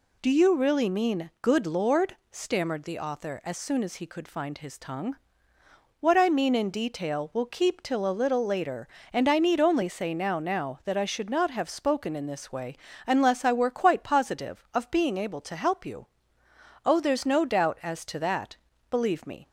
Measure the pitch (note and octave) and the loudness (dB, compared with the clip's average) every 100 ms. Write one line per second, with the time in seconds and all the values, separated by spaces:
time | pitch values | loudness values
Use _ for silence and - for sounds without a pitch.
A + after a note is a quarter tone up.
0 | _ _ B3+ C#4+ F#4 D#4+ C4+ D4 A3 F#3+ | _ _ 2 6 6 6 4 2 2 0
1 | A#3 F#3+ E3 _ A3+ D4 F3 E3+ G#3+ D4 | 0 -2 -6 _ 2 2 2 0 2 2
2 | F#4+ - _ - - G#3 E3 D#3 D3+ E3 | 0 -6 _ -16 -4 -2 -2 -4 -8 -8
3 | D3+ D3 D#3+ C#3 - F3 - C4+ F#3+ - | -8 -8 -8 -8 -8 -10 -4 -2 -2 -8
4 | E3+ - D#3 E3+ C#3+ D3 D3 - - C3+ | -12 -12 -12 -8 -8 -10 -14 -14 -12 -8
5 | G3+ C#4 _ _ _ _ _ - _ _ | -8 -8 _ _ _ _ _ -20 _ _
6 | D4+ F4 F#4 C#4+ C4+ B3 G3+ G#3 A#3 - | 2 4 4 4 2 2 0 -4 -6 -6
7 | E3 D3 D3+ A3+ A#3+ - F4+ F4 - A#3+ | -4 -4 -4 -4 -4 0 0 0 -6 -2
8 | G3 F#3+ C4+ B3 A3 G3 D3 B2+ - - | -2 0 0 0 0 -2 -2 -8 -12 -20
9 | - B3 B3+ D4+ F4 E4 D#4+ D#4 F3+ - | -4 0 2 4 4 4 4 4 0 -2
10 | E3+ E3 G3 E3+ D#3+ F#3+ C#3 C3 - G3 | -4 -2 -2 -2 -2 -2 -4 -6 -4 -2
11 | G3+ - G#3 C#4+ F4 A#3+ E3+ - C#4+ D4 | -2 -4 -2 0 0 -2 -6 -2 0 0
12 | E3 D#3 C#3+ C#3+ - C3 B2 - - - | -2 -6 -6 -8 -8 -8 -8 -12 -20 -12
13 | - C4 C4 B3 B3+ A#3+ B3 - F#4 - | 0 4 4 4 0 2 0 4 4 4
14 | - C#4+ C4 F3 C#3 F2 _ B3 - E4+ | 2 2 2 -6 -8 -12 _ -6 -2 0
15 | E4 F#3 G#3+ D3+ - E3 C#4+ F#4+ D3 F#2+ | 0 -2 -6 -8 -10 -2 -2 -2 -6 -12
16 | - _ _ _ _ _ - - - E4 | -16 _ _ _ _ _ -20 -4 2 2
17 | D4 C4 C4+ C#4+ D4+ G3+ D#3+ - E3+ E3 | 2 0 2 2 2 2 2 0 -8 -10
18 | - D#3 E3 F3+ - - _ _ _ A#3+ | -10 -4 -2 -4 -6 -18 _ _ _ 0
19 | A#3 D#3+ D3 F2 - | 0 -2 -6 -16 -16